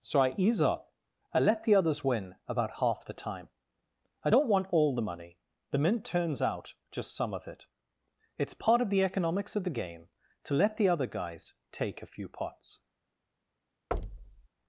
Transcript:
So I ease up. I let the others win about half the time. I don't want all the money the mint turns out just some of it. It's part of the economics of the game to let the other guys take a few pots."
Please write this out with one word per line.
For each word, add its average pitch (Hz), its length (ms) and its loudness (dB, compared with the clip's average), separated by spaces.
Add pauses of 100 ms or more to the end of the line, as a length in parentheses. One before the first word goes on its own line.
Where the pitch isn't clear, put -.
So - 200 2
I 131 160 4
ease 202 240 2
up. - 320 0 (400)
I 127 60 4
let 190 240 4
the 214 120 6
others 165 280 2
win 107 320 0 (120)
about 117 320 -2
half 117 260 0
the 110 80 -10
time. 92 360 -6 (760)
I 151 60 0
don't 254 200 4
want 190 240 2
all 151 240 4
the 120 60 0
money 87 360 -6 (340)
the 151 60 0
mint 175 260 0
turns 165 380 -2
out 98 320 -4 (160)
just - 260 -6
some 110 180 -2
of 92 120 -6
it. - 220 -14 (680)
It's - 160 -4
part 233 280 2
of 208 80 -2
the 190 140 2
economics 185 520 -2
of 190 80 -2
the 214 60 -2
game 87 380 -6 (360)
to 143 100 -4
let 202 240 2
the 208 100 2
other 151 180 2
guys 87 480 -8 (180)
take 107 300 -4
a - 60 -12
few 98 200 -10
pots." - 520 -8 (1900)